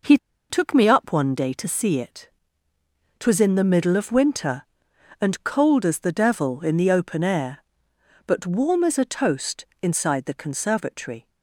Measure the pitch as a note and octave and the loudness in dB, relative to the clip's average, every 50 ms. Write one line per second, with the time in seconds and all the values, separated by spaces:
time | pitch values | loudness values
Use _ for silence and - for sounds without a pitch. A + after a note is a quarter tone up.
0 | - - D4 - _ _ _ _ _ _ - - F4 - - - F#3+ G#3+ B3 - | 6 4 4 4 _ _ _ _ _ _ -4 -4 -2 2 2 4 6 6 4 2
1 | _ - - D#3 C#3 C3+ C3+ C3+ C3+ C3 B2 - - F3+ - - - G#3 D#3+ C3 | _ -2 -2 0 0 0 -2 -2 -4 -4 -4 -6 -8 -6 -4 -2 0 0 0 -2
2 | A#2+ - _ - - _ _ _ _ _ _ _ _ _ _ _ _ _ _ _ | -4 -8 _ -20 -20 _ _ _ _ _ _ _ _ _ _ _ _ _ _ _
3 | _ _ _ _ - B3 G#3+ E3+ G#3+ G3 F#3+ F#3+ F#3+ F#3+ F3+ F3 E3 F3 F3+ G3+ | _ _ _ _ 0 0 4 4 4 4 4 2 2 4 2 2 4 2 0 0
4 | G3+ - A3+ B3+ C#4 D4 C4+ - - D3 B2+ C#3 _ _ _ _ _ _ _ _ | -2 0 0 2 2 2 0 -2 -4 -4 -6 -6 _ _ _ _ _ _ _ _
5 | _ _ - _ G#3 G#3 F#3 - _ - - C#4 D4 D#4 D4 C4 F#3+ E3+ D#3 - | _ _ -6 _ -2 -2 -2 -4 _ -4 0 2 4 4 4 2 2 0 -2 0
6 | - F3+ D#3+ - G#3+ A#3 A3+ - D3+ C3 B2 C#3 E3 D#3+ D#3 E3+ F3+ F#3 F#3 F3+ | -4 -4 0 2 0 0 0 0 -2 -4 -4 -4 -4 -2 0 2 2 2 2 2
7 | E3+ - - D#3 E3+ F#3 G3 D#3+ C3+ B2+ C#3+ - _ _ _ _ _ _ _ _ | 0 -2 -4 -4 -2 0 0 -2 -4 -6 -8 -14 _ _ _ _ _ _ _ _
8 | _ _ _ _ _ - F3+ - - F3+ F3 G#3 C4+ D#4+ F4+ F4 E4+ E4+ - - | _ _ _ _ _ -2 -2 -2 -2 -4 -2 0 0 0 2 2 0 0 0 -2
9 | C4 _ - - C#4 G3+ C#3+ C3+ - - - - - _ _ _ - F3 E3 - | -4 _ -4 -2 -2 -2 -2 -2 -6 -10 -12 -12 -18 _ _ _ -4 -2 -2 -2
10 | - E3 C#3+ C3+ C3+ - C#3 - - D3+ C#3 - - G#3 A3 G#3 - C#3 _ - | -2 -2 -2 -2 -4 -8 -10 -8 -10 -10 -8 -6 -4 -2 -2 -2 -4 -8 _ -10
11 | - C3+ A#2 A#2 _ _ _ _ | -12 -12 -12 -14 _ _ _ _